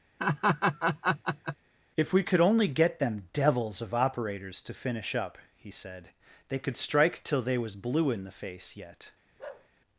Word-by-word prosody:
"If 155 +3 +1
we 190 -1 +5
could 180 -2 +3
only 210 +4 +6
get 160 +3 +2
them 110 -10 -2
devils 125 -9 +2
of 115 0 -8
operators 110 -7 -2
to - - -10
finish 115 -5 -4
up," - - -3 0.2
he - - -15
said, 90 -2 -12 0.4
"they 135 - -3
could 135 -2 -5
strike 150 +3 +3
till 140 -4 0
they 125 +1 0
was 110 -4 -4
blue 130 +9 0
in 100 -5 -5
the 95 - -12
face 90 0 -10
yet." - - -15
125 Hz, 150 wpm, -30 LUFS, 105-150 Hz, 0.4 s, only